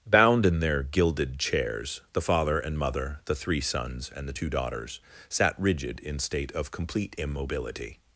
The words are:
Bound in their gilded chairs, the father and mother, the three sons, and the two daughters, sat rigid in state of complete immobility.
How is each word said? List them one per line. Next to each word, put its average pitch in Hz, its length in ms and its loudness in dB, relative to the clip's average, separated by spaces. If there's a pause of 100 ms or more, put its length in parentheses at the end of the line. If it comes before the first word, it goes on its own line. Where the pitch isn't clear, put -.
Bound 113 400 8
in 82 140 4
their 76 200 2
gilded 71 560 2
chairs, 57 640 -2 (120)
the 87 80 0
father 78 360 2
and 76 180 -2
mother, 69 500 -2
the - 100 0
three 80 260 0
sons, 62 540 -4
and 71 120 -6
the 69 60 -6
two 76 180 -4
daughters, 60 520 -4 (260)
sat - 320 0
rigid 73 400 0
in 71 200 -6
state 71 340 -4
of 78 180 -4
complete - 460 -4
immobility. 67 840 -6 (160)